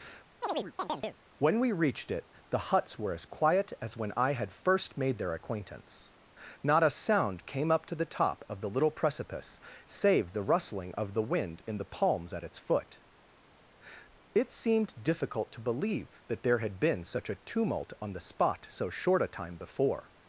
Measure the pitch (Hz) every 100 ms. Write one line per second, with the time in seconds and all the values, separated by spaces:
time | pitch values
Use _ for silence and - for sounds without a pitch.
0 | - - - - 453 339 202 - 370 160
1 | 196 - - - 147 220 254 180 156 -
2 | - 90 - - - 117 - 190 - -
3 | 104 87 - - 156 185 196 - 117 110
4 | 107 120 127 127 98 - - 190 - -
5 | 135 113 92 82 - 110 - - - -
6 | - - - - - - 143 156 156 -
7 | - 208 113 92 - 135 160 160 - 151
8 | 165 - 135 - - 101 104 117 151 -
9 | 156 - 107 73 - - - - - -
10 | 202 165 90 104 101 170 - 101 90 -
11 | 101 107 110 170 95 82 - 104 - -
12 | 190 101 85 87 85 - - 165 - -
13 | - - - - - - - - - -
14 | - - - 208 254 - 233 220 214 -
15 | 110 165 131 113 101 - 117 117 214 156
16 | 78 - - 110 123 120 107 95 160 101
17 | 87 113 - 98 - 226 214 90 73 -
18 | 107 90 - - 165 90 - - 104 -
19 | - 185 107 - 87 85 87 - 135 85
20 | - -